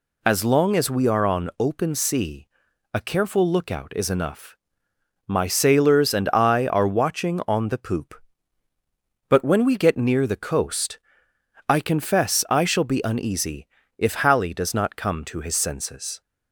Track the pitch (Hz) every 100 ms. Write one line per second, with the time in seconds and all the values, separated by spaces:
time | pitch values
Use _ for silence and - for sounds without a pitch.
0 | _ _ 113 101 113 135 185 196 135 127
1 | 123 107 101 92 87 - 131 - 165 147
2 | - 139 85 71 - _ _ _ _ 107
3 | - 180 214 202 180 175 - 78 69 -
4 | 90 90 80 73 - _ _ _ _ _
5 | _ _ - 98 90 - 139 143 143 143
6 | 143 104 98 113 117 117 131 101 101 101
7 | 147 - 175 175 - 110 110 127 - 87
8 | - - - _ _ _ _ _ _ _
9 | _ _ _ 139 131 202 247 233 165 143
10 | 123 127 131 101 - 156 76 - - -
11 | _ _ _ _ _ _ - 147 - 156
12 | - 196 151 - - 139 175 - 139 131
13 | 113 113 113 92 82 71 - _ _ -
14 | 110 - 143 135 90 85 90 113 101 -
15 | 104 85 78 85 76 - - 69 - 67
16 | - - _ _ _